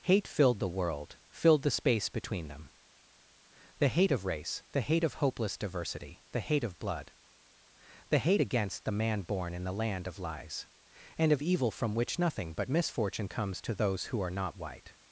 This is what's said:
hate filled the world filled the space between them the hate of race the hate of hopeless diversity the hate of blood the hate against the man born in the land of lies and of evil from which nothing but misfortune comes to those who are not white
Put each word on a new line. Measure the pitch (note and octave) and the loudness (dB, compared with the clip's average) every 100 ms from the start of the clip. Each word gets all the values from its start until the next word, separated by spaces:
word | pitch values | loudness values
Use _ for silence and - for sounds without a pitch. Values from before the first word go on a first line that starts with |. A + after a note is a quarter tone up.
hate | - G3+ - | 6 4 4
filled | - C3+ G#2+ | 4 4 4
the | G2+ | -2
world | F#2 F2 D2 D2 - - | 0 0 -2 -6 -14 -20
filled | - E3 D3+ | 4 6 6
the | C#3 | 4
space | - C#3 A2+ - | 0 2 2 0
between | A2+ - G2 D#2 | -6 -4 -6 -6
them | D2 D#2 - - - - - - - - - - - | -10 -14 -20 -20 -20 -20 -20 -20 -20 -20 -20 -20 -2
the | C#3+ | 0
hate | B2 F#3+ | 4 2
of | B2+ | 2
race | F#2+ D#2+ D#2 - - | 0 -4 -6 -10 -4
the | C#3+ | -4
hate | A2+ D#3+ | 0 2
of | D#3 | 0
hopeless | - C#3 - G#2+ - | 2 0 0 -4 -2
diversity | G2 F2+ E2+ - D2 E2+ - | -4 -4 -4 -6 -10 -14 -8
the | A#2+ | -6
hate | - D3+ | 0 0
of | G#2+ F2 | -2 -4
blood | G#2+ D#2 D2 - - - _ - - - - - - | -4 -4 -8 -20 -20 -20 _ -20 -20 -20 -20 -20 0
the | C#3+ | 2
hate | D3 G3+ | 4 2
against | A#2+ A#2+ G2+ - | 2 2 0 -2
the | - | -2
man | G#2 A2+ G#2+ | 0 0 0
born | F2+ G2 F2 | 0 -2 0
in | F2 | -2
the | F#2 G2 | -2 -2
land | A2+ F#2+ F2+ | -2 -2 -6
of | F2+ | -6
lies | E2+ D#2 D2+ - - - - - - - | -6 -6 -10 -12 -12 -20 -20 -20 -14 0
and | D#3+ | 4
of | C#3+ | 4
evil | D#3 F3 B2 | 4 2 2
from | - A2+ | 0 0
which | A2 A#2+ - | 0 0 0
nothing | F3 - E2+ | 0 0 -4
but | D#2+ G2+ | -4 0
misfortune | D3+ - - G2+ - G2 | 0 0 -2 -2 -2 -4
comes | - G2+ F#2 | -2 -2 -2
to | - | -4
those | G2+ G#2 F#2+ - | 0 0 0 -2
who | A2+ | -2
are | F2+ | -2
not | F#2+ F#2 - | -2 -4 -4
white | D#2 - - - - | -10 -10 -18 -20 -20